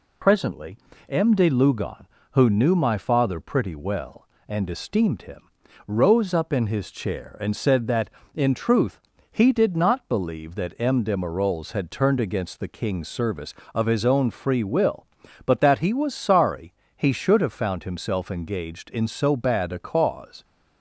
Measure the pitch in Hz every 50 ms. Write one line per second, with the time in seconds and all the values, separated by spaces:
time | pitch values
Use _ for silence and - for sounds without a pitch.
0 | _ _ _ _ - 190 208 196 - 110 73 67 76 82 104 _ _ _ - -
1 | - - 135 151 208 233 220 190 180 165 139 123 135 143 127 107 95 64 - -
2 | - _ _ _ _ _ _ 135 131 117 101 104 123 160 190 180 147 120 110 98
3 | - - 120 120 120 101 87 82 - - - 135 110 92 80 71 73 95 104 85
4 | 69 64 - - _ _ _ _ _ - 107 107 98 85 87 - - - - 208
5 | 226 202 120 90 - - 69 69 _ _ _ _ _ _ - - - - 104 110
6 | 123 180 226 233 214 180 - 170 160 _ 147 127 117 101 110 104 90 - - -
7 | - 104 85 71 - - - - - 107 104 - - 143 135 127 117 110 120 113
8 | 107 - _ - - _ _ 156 143 135 131 - - - 247 233 135 98 - _
9 | _ _ _ _ _ _ _ - 226 262 247 226 226 214 175 165 165 190 240 269
10 | _ _ 127 101 92 82 82 80 80 80 87 101 90 87 - - 117 127 135 127
11 | 107 107 101 92 90 85 82 92 101 98 90 80 76 - - 107 90 80 - -
12 | 135 139 139 127 117 92 107 95 90 - - _ 101 90 - - 120 107 95 90
13 | 80 - - - 120 113 95 73 73 - - - - - _ 110 110 113 117 107
14 | 104 123 131 139 135 117 - - - 139 131 123 107 95 113 175 202 135 - -
15 | _ _ _ _ - - - - - - 127 - 165 143 139 - 151 190 233 269
16 | 302 285 - - - - 190 180 147 104 76 - 85 85 _ _ _ _ _ _
17 | - 139 123 - - - 202 220 185 117 - - 117 101 92 87 - 98 90 87
18 | - - 98 92 87 - 98 87 85 82 104 92 82 82 82 - - - - 117
19 | 113 110 - - 147 143 147 123 - 127 120 101 92 87 92 87 - - - 165
20 | 160 110 - 65 - - - - _ _ _ _ _ _ _ _